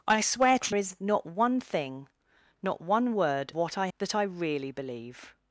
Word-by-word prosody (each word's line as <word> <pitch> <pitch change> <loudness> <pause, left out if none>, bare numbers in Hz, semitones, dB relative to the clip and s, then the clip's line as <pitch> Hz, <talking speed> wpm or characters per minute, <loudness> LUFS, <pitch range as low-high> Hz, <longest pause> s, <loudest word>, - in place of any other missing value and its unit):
I 215 0 +6
swear 255 +4 +6
to 205 - -1
is 195 -2 -1
not 205 -5 0
one 235 +9 +2
thing, 135 - -5 0.5
not - - -3
one 225 +7 +2
word 140 -8 0
what 170 +3 -2
I 190 -1 0
that 200 +1 -3
I 210 - +2
really 155 -8 -4
believe. 125 -3 -11
185 Hz, 175 wpm, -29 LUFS, 140-210 Hz, 0.5 s, I